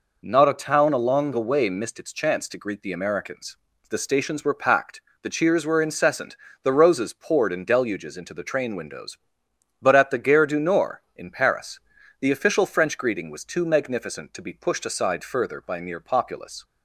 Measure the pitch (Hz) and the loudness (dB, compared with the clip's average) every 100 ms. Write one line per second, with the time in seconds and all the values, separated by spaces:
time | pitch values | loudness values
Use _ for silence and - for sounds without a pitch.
0 | _ _ 95 107 143 131 - 147 151 135 | _ _ 0 6 6 4 0 4 4 2
1 | 117 139 147 117 110 143 107 92 113 - | 2 0 0 -2 0 0 0 -2 -6 -10
2 | - - 156 - - 90 101 104 101 87 | -14 -4 -2 -2 -6 -10 -10 -8 -8 -4
3 | 98 101 - - - - _ _ _ 107 | -2 -4 -6 -14 -16 -18 _ _ _ -6
4 | - 139 135 151 147 135 131 98 - - | 0 -2 0 -4 -4 -2 2 2 0 -20
5 | _ _ 107 - 165 170 147 160 156 - | _ _ -10 0 0 0 0 0 -2 0
6 | 160 143 - - - _ 135 135 170 139 | 0 0 -12 -16 -20 _ 0 6 6 6
7 | 98 - - 156 104 90 92 123 123 92 | -2 -8 -2 2 2 -2 2 2 2 -4
8 | 80 82 87 85 - 131 123 95 76 65 | -8 -14 -14 -12 -6 -6 -4 -8 -10 -14
9 | 52 - _ _ _ _ _ _ 123 139 | -16 -20 _ _ _ _ _ _ 6 6
10 | 135 127 113 151 147 151 156 190 92 - | 6 0 2 4 4 0 0 0 0 -6
11 | _ - 90 - 131 - - - _ _ | _ -16 -16 0 0 0 -8 -20 _ _
12 | - _ 135 135 208 202 185 - 156 - | -20 _ -2 0 0 2 0 0 0 0
13 | 123 92 80 73 - 175 170 156 131 123 | -4 -4 -8 -14 -8 -4 0 0 0 -8
14 | 98 - 76 - 90 - - 120 - - | -8 -12 -14 -14 -14 -6 -4 -4 -6 -2
15 | 104 85 - 131 104 71 - 87 87 85 | -2 -2 -4 -4 -4 -6 -8 -8 -6 -10
16 | _ 127 - 73 - - - _ | _ -2 -2 -10 -12 -18 -20 _